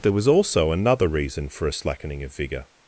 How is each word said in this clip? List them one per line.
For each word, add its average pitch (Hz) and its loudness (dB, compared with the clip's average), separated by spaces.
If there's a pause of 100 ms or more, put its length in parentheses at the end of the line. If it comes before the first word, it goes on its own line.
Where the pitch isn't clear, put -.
There 107 6
was 104 2
also 139 4
another 101 2
reason 73 -2
for 78 -6
a 71 -2
slackening 71 -8
of 67 -12
vigour. 69 -8 (180)